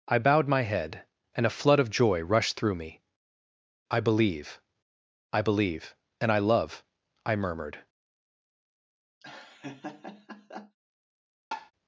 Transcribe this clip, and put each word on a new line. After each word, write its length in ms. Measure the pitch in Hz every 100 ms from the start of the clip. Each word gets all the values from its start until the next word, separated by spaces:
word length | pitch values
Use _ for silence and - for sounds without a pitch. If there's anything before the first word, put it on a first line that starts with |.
| -
I 120 | 120
bowed 280 | 127 151 139
my 160 | 135
head, 400 | 110 101 80 - - _ _
and 100 | -
a 60 | 117
flood 280 | - 143 143
of 100 | 117
joy 320 | - 117 87
rushed 340 | 82 113 -
through 180 | - 110
me. 280 | 87 80 - _ _ _ _ _ _ _ _ _
"I 80 | 117
believe 600 | 110 110 110 78 - - _ _ _ _ _ _ _
I 120 | 107
believe 520 | 107 104 101 78 - _ _ _
and 120 | 113
I 80 | 107
love!" 440 | 101 113 80 - _ _ _ _
I 120 | -
murmured. 480 | 104 95 82 76 - _ _ _ _ _ _ _ _ _ _ _ _ _ _ - - - - 139 135 156 - 214 - _ 214 _ - - _ _ _ _ _ _ _ _ 855 - _